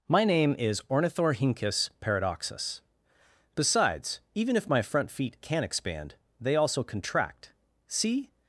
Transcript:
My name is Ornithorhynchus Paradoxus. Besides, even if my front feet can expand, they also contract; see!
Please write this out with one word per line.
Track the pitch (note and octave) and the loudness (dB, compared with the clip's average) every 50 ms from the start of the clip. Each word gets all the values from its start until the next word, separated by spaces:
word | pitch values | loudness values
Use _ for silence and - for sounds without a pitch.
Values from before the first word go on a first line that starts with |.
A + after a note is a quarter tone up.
| _ | _
My | - D#3+ G3 A3 | 2 2 4 4
name | G#3+ F3 D#3+ D#3 D3 C#3+ - | 4 4 4 4 4 2 2
is | A#2+ A2 G#2 - - _ | 0 0 0 -2 -2 _
Ornithorhynchus | C3+ C#3+ E3+ E3 - - E3+ D#3+ C#3 G2+ C3+ C3 A#2+ - A2 G#2 - - - - _ _ | 0 0 0 0 0 0 0 0 2 2 2 0 0 0 -2 -2 0 -2 -4 -4 _ _
Paradoxus. | - A2 G#2 F#2+ F#2+ F#2 E2 - - - A1+ - - - - - _ _ _ _ _ _ _ _ _ _ _ _ _ _ _ | -2 0 0 2 2 0 -2 -4 -8 -10 -8 -8 -8 -8 -8 -10 _ _ _ _ _ _ _ _ _ _ _ _ _ _ _
Besides, | - D3 - - A#3 G3 A2 E2 G2+ - - - - _ _ _ | 0 0 2 4 4 4 2 0 -2 -6 -8 -10 -10 _ _ _
even | G#3 A3+ B3+ B3 | -2 0 2 0
if | A3 - | 0 2
my | - C#3+ B2 | 2 2 2
front | G#2 - - D3 C3+ C3+ | 2 2 0 -2 -2 -2
feet | - - C#3 A#2 - _ | -4 -4 -4 -4 -4 _
can | - - D3+ E3 A#2+ | -6 -4 -2 -2 -2
expand, | F2 - - _ F#2+ E2 D2+ D2+ C#2+ - _ _ _ _ _ | -2 -4 -4 _ -4 -6 -6 -10 -12 -14 _ _ _ _ _
they | A2 C3 D3 | -2 0 2
also | D3+ D3+ D3 - C#3+ | 2 2 2 0 -2
contract; | B2 - - G2+ - - - E3 A2 D2+ - _ - - _ _ _ _ _ _ _ | -4 -2 -4 -6 -6 -2 -2 -2 -4 -4 -8 _ -20 -20 _ _ _ _ _ _ _
see! | _ - - - A3 A#3+ C#4 C#4 _ _ _ _ | _ -4 -2 -2 0 -2 -2 -4 _ _ _ _